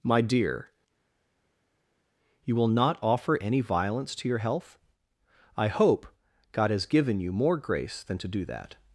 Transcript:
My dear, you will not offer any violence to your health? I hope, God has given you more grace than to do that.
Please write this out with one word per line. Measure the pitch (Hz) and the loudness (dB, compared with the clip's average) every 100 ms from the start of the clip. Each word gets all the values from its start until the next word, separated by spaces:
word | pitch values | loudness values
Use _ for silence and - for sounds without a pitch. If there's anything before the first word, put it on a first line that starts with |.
My | 139 117 | 4 2
dear, | 113 127 90 62 - _ _ _ _ _ _ _ _ _ _ _ _ _ _ _ _ _ | 4 2 0 -4 -10 _ _ _ _ _ _ _ _ _ _ _ _ _ _ _ _ _
you | - | -2
will | 117 117 | 2 4
not | 113 131 175 | 4 2 0
offer | 110 120 - 156 | 0 0 0 -2
any | 101 135 | 0 -2
violence | 113 87 98 117 135 - | 0 0 0 -4 -6 -6
to | 123 | -4
your | 120 | -2
health? | 110 151 - - _ _ _ _ _ _ _ - | -2 -4 -8 -20 _ _ _ _ _ _ _ -2
I | 107 | -2
hope, | - 214 113 - _ _ _ _ | 4 4 4 -2 _ _ _ _
God | - 107 | -2 0
has | 104 - | 0 2
given | 151 139 101 | 2 2 -2
you | 90 | -2
more | 92 143 175 | 0 0 0
grace | - 80 65 - | -2 -4 -4 -12
than | - 92 | -8 -8
to | 95 | -4
do | 101 87 | -6 -6
that. | 58 50 - _ | -10 -12 -20 _